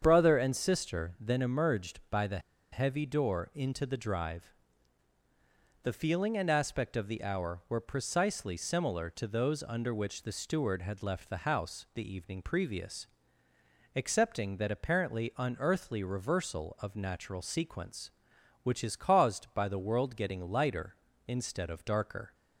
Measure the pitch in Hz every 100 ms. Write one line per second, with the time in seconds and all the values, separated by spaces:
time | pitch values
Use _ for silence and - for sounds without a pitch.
0 | 160 170 165 143 131 131 - 185 - 87
1 | 82 87 107 127 123 131 165 110 87 -
2 | - 104 104 98 - _ _ - 135 143
3 | 143 147 127 90 87 147 135 131 135 127
4 | 113 92 82 85 - _ _ _ _ _
5 | _ _ _ _ _ _ _ _ 123 -
6 | 156 170 208 220 180 151 - - 120 120
7 | 101 - 101 95 87 87 - 117 - 139
8 | - 175 202 - 104 87 - 170 156 87
9 | 82 - 110 113 131 151 - 117 120 110
10 | 101 - - - - 156 123 95 90 101
11 | 101 92 - 90 147 135 82 - - -
12 | 104 95 - 95 - 175 170 92 87 -
13 | - _ _ _ _ _ _ _ _ 135
14 | - - 226 - 98 95 104 104 - 175
15 | 175 113 117 - 127 120 143 190 - 110
16 | 95 98 104 180 - 85 80 - 104 104
17 | 95 90 - 92 - - 165 - 85 -
18 | - _ _ _ _ _ 123 120 113 -
19 | - 190 127 101 - - 101 98 98 117
20 | 135 113 101 92 90 113 147 87 87 -
21 | _ _ - 123 - - 85 82 - 107
22 | 104 - 101 _ _ _